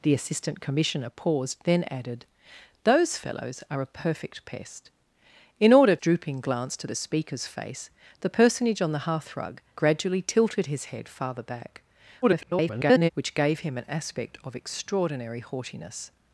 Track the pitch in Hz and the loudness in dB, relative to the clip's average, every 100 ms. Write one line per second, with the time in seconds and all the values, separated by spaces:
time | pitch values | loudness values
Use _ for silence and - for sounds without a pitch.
0 | 156 139 - - - - - 139 160 - | 2 0 0 -6 -6 -6 -4 -2 -2 -4
1 | 120 - 175 147 131 - - 175 - 131 | -8 -4 0 0 -2 -4 2 2 0 -8
2 | 123 120 - _ - - - _ - 285 | -10 -12 -14 _ -20 -20 -20 _ 4 4
3 | 349 - - - 120 127 - 139 131 - | 2 -4 -8 -8 -10 -12 -8 -6 -6 -4
4 | 165 156 - - - - - - - _ | -4 -4 -8 -14 -14 -14 -14 -20 -20 _
5 | _ _ _ _ _ _ 214 262 247 165 | _ _ _ _ _ _ 8 10 8 4
6 | 165 170 - 135 131 123 127 - 113 - | 2 2 0 -6 -4 -4 -4 -8 -8 -8
7 | - 156 156 131 - - - 135 - _ | -4 -4 -4 -8 -8 -10 -10 -12 -16 _
8 | - _ 185 - 233 - 233 208 170 151 | -20 _ -4 4 4 4 -2 0 -2 -2
9 | 165 160 - - 87 - _ - 151 156 | -2 -4 -6 -10 -10 -12 _ 2 2 2
10 | 190 185 - 226 226 - 151 143 - 117 | 0 -2 2 2 4 0 -4 -6 -8 -12
11 | 110 - 131 120 117 120 - - _ _ | -12 -8 -6 -6 -10 -12 -12 -20 _ _
12 | - - 240 175 - 180 165 113 143 165 | -20 0 2 2 0 0 0 2 4 6
13 | 165 - - - 147 156 160 123 - 156 | 4 0 -4 0 0 0 -4 -6 -6 -8
14 | - - 117 - 127 123 - - - 196 | -6 -8 -10 -12 -14 -12 -10 -12 -4 -2
15 | 175 139 117 117 107 131 123 - 160 - | -2 -4 -8 -10 -8 -10 -10 -12 -14 -14
16 | - _ _ | -18 _ _